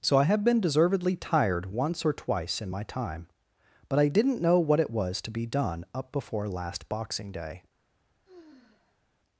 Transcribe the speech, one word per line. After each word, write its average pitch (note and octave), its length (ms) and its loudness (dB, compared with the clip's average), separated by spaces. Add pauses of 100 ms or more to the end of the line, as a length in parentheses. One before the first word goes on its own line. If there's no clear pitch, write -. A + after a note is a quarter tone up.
So C#3 140 4
I C#3 60 6
have G3+ 200 2
been A#3 160 4
deservedly F3+ 560 2
tired F#2+ 560 2
once C#3 320 -2
or D#3 80 2
twice F#2+ 480 -4
in G2 120 -6
my G2 140 -4
time; F2 420 -6 (640)
but C#3 100 2
I D3 80 6
didn't A#3 320 2
know E3+ 180 4
what D3+ 220 4
it D#3 100 0
was F#2+ 300 -2
to - 100 -10
be A#2 160 -4
done A2 380 -2 (100)
up C3 160 -8
before G#2+ 380 -4
last F2+ 400 -6
Boxing G#2+ 460 -8
Day. E2+ 300 -8 (1800)